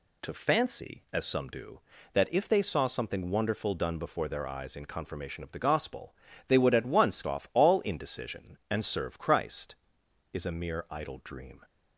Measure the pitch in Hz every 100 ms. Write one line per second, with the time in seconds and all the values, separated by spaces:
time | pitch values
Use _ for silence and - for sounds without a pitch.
0 | _ _ - 78 - 185 247 - - -
1 | _ - - 85 67 67 53 - _ -
2 | - 98 95 175 - 208 196 151 131 -
3 | 113 98 90 101 110 107 107 87 85 82
4 | 82 - 76 73 67 67 67 76 71 85
5 | 78 76 69 - 69 85 135 156 - 123
6 | 120 _ - - - 131 127 117 120 170
7 | 147 - - 71 - 120 151 190 107 82
8 | - - - - - - _ 107 - -
9 | 65 - - 143 53 - - - _ _
10 | _ _ _ 92 90 85 85 82 - 78
11 | 73 64 - 65 62 64 - _ _